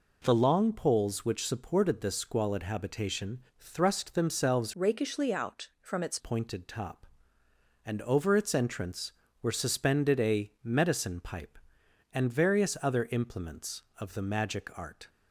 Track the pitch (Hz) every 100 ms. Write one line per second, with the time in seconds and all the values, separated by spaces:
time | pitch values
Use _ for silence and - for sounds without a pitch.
0 | _ _ - 117 127 170 220 220 156 113
1 | 104 98 117 110 - 120 - 180 190 101
2 | 101 - - 113 107 101 92 104 95 -
3 | 101 - 98 127 - _ - - 185 -
4 | - - 165 - 135 127 110 175 190 226
5 | 277 - 277 180 113 - - _ - 185
6 | 185 - - 117 113 95 - 117 90 -
7 | - - _ _ _ _ _ _ - 107
8 | 110 139 180 202 208 147 123 - 90 -
9 | - _ _ _ 117 - 123 - 143 143
10 | 143 131 110 107 104 _ 113 123 175 147
11 | 101 87 - 87 - - - _ _ _
12 | _ 131 127 120 180 202 202 - 139 127
13 | 117 120 117 - 85 76 - - _ -
14 | 95 - 98 107 107 101 - - 85 -
15 | - _ _